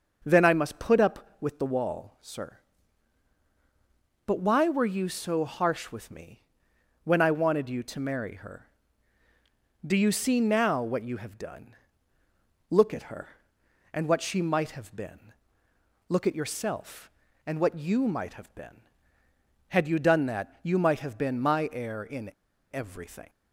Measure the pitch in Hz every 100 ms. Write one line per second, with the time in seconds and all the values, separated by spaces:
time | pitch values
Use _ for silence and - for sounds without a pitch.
0 | _ _ 151 170 170 165 147 - - 226
1 | 202 - - _ 147 - 135 127 113 85
2 | 95 _ - - 92 - _ _ _ _
3 | _ _ _ _ _ _ _ _ _ _
4 | _ _ - 196 185 240 330 277 233 190
5 | 185 - - 165 147 - 175 156 - 110
6 | - 78 85 110 _ _ _ _ _ _
7 | - 170 160 151 160 151 127 123 120 139
8 | 135 135 104 95 101 95 _ _ _ _
9 | _ _ _ _ _ _ _ _ 151 196
10 | 208 202 - 247 220 214 226 139 117 123
11 | 117 120 113 104 - - 120 110 _ _
12 | _ _ _ _ _ _ _ 180 214 127
13 | - - - - _ _ _ _ _ 156
14 | 156 165 - 190 165 156 156 139 107 104
15 | 95 - 104 _ _ _ _ _ _ _
16 | _ 175 185 156 143 - 220 139 - -
17 | - _ _ _ - 156 175 165 151 226
18 | 262 143 90 - - - 62 - _ _
19 | _ _ _ _ _ _ _ 185 151 160
20 | 156 160 135 107 98 - 170 185 170 147
21 | 151 107 139 123 139 156 156 123 117 110
22 | 104 131 104 _ _ _ _ 135 104 90
23 | 87 - - _ _